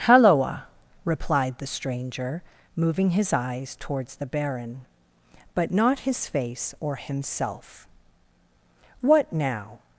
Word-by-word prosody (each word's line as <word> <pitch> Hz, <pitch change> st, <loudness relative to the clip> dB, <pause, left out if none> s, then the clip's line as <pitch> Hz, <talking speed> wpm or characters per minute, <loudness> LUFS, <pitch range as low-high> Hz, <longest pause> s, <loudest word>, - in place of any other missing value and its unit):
'"Halloa!" 215 Hz, -, +8 dB, 0.4 s
replied 140 Hz, -6 st, 0 dB
the 140 Hz, -, -7 dB
stranger, 130 Hz, +3 st, -5 dB, 0.3 s
moving 165 Hz, +3 st, +2 dB
his 200 Hz, +1 st, +1 dB
eyes 125 Hz, +2 st, -2 dB
towards 135 Hz, -4 st, -6 dB
the 145 Hz, -, -6 dB
baron, 130 Hz, -3 st, -4 dB, 0.7 s
but 175 Hz, -, 0 dB
not 235 Hz, +8 st, +4 dB
his 265 Hz, -1 st, -2 dB
face 120 Hz, -5 st, -3 dB
or 145 Hz, -3 st, -3 dB
himself 140 Hz, +2 st, -6 dB, 1.2 s
"What 295 Hz, -, +5 dB
now?" 125 Hz, -9 st, -3 dB
140 Hz, 110 wpm, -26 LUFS, 130-180 Hz, 1.2 s, Halloa